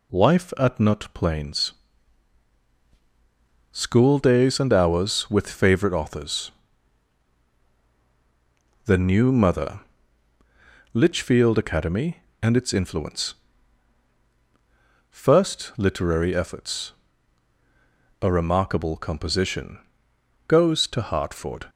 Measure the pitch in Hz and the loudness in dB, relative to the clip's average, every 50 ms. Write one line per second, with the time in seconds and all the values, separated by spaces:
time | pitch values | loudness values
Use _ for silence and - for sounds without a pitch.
0 | _ _ - 90 101 135 170 180 - - - - 131 123 - - 107 107 104 - | _ _ 0 4 4 4 4 2 0 -4 -4 0 0 0 2 2 2 2 2 0
1 | - - _ - 101 85 80 78 73 71 73 - - - - _ _ _ _ _ | -6 -16 _ -2 -2 -2 -2 -4 -8 -8 -6 -6 -6 -6 -8 _ _ _ _ _
2 | _ _ _ _ _ _ _ _ _ _ _ _ _ _ _ _ _ _ _ _ | _ _ _ _ _ _ _ _ _ _ _ _ _ _ _ _ _ _ _ _
3 | _ _ _ _ _ _ _ _ _ _ _ _ _ _ _ - - - - 117 | _ _ _ _ _ _ _ _ _ _ _ _ _ _ _ -12 -8 2 4 4
4 | 120 139 143 139 - 135 123 123 127 135 - - 139 131 113 95 90 85 85 85 | 4 4 2 2 2 2 4 4 4 2 0 -2 0 2 4 4 4 2 2 0
5 | 95 110 - - - - 104 101 - - - - - 95 95 87 98 98 90 80 | -2 -2 -4 -6 -4 0 -2 -2 -2 -2 -4 2 4 4 4 4 2 -2 -2 -2
6 | 76 - - 76 71 71 - - - - _ _ _ _ _ _ _ _ _ _ | -6 -6 -10 -14 -10 -8 -10 -10 -10 -12 _ _ _ _ _ _ _ _ _ _
7 | _ _ _ _ _ _ _ _ _ _ _ _ _ _ _ _ _ _ _ _ | _ _ _ _ _ _ _ _ _ _ _ _ _ _ _ _ _ _ _ _
8 | _ _ _ _ _ _ _ _ _ _ _ _ _ _ _ _ _ - 95 90 | _ _ _ _ _ _ _ _ _ _ _ _ _ _ _ _ _ 2 2 2
9 | 90 92 92 104 123 127 135 120 104 87 85 78 73 - - 101 - _ _ _ | 4 2 4 4 4 4 4 4 4 4 2 0 -6 -8 -10 -16 -20 _ _ _
10 | _ _ _ _ _ _ _ _ _ _ _ _ _ - _ _ _ _ - 113 | _ _ _ _ _ _ _ _ _ _ _ _ _ -20 _ _ _ _ 0 2
11 | 135 175 - - - - 127 120 120 117 110 110 - - - 80 80 82 85 104 | 2 2 0 -2 -2 2 4 4 4 4 2 0 -2 0 -4 -2 -2 -2 -4 -4
12 | 147 175 165 _ _ _ _ _ - 113 117 127 - - - 101 90 - - 82 | -4 -6 -8 _ _ _ _ _ 0 2 2 2 0 0 -2 -2 -2 -2 -6 -8
13 | 73 - - - - - - _ _ _ _ _ _ _ _ _ _ _ _ _ | -8 -6 -8 -8 -8 -8 -10 _ _ _ _ _ _ _ _ _ _ _ _ _
14 | _ _ _ _ _ _ _ _ _ _ _ _ _ _ _ _ _ _ _ _ | _ _ _ _ _ _ _ _ _ _ _ _ _ _ _ _ _ _ _ _
15 | _ _ _ - - 131 139 180 196 - - - - - - - 101 95 - - | _ _ _ -4 2 4 4 4 2 0 -8 -12 -14 -14 -8 -2 -2 -2 -2 -2
16 | 90 85 82 82 85 90 87 87 82 - - - _ - - - - - _ _ | -2 -2 0 0 0 0 -2 -2 -4 -6 -12 -14 _ -10 -10 -10 -10 -12 _ _
17 | _ _ _ _ _ _ _ _ _ _ _ _ _ _ _ _ _ _ _ _ | _ _ _ _ _ _ _ _ _ _ _ _ _ _ _ _ _ _ _ _
18 | _ _ _ _ - 98 90 87 85 82 87 95 98 - - 82 85 80 80 - | _ _ _ _ -2 0 0 0 0 2 0 0 0 0 -4 -4 -4 -4 -8 -8
19 | - - 80 76 - 82 85 92 92 - - - 65 50 - - _ _ _ _ | -8 -8 -8 -8 -6 -4 -2 -2 -2 -2 -4 -10 -12 -14 -20 -20 _ _ _ _
20 | _ _ _ _ _ _ _ _ _ - 156 165 175 165 160 - - - - 127 | _ _ _ _ _ _ _ _ _ 2 2 2 4 2 0 -2 -4 -4 -4 -8
21 | 107 - 82 76 71 76 - - - 73 60 78 - - _ | -6 -4 -4 -4 -4 -6 -10 -12 -12 -12 -12 -12 -16 -18 _